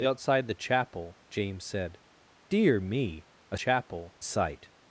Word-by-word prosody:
Outside 135 0 +3
the 110 - -2
chapel 95 -9 -1
James 100 -2 -3
said: 90 -4 -5 0.5
'Dear 200 - +6
me! 95 - -3 0.2
A - - -2
chapel 120 -10 0
sight! - - -1
105 Hz, 120 wpm, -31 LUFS, 90-130 Hz, 0.5 s, Dear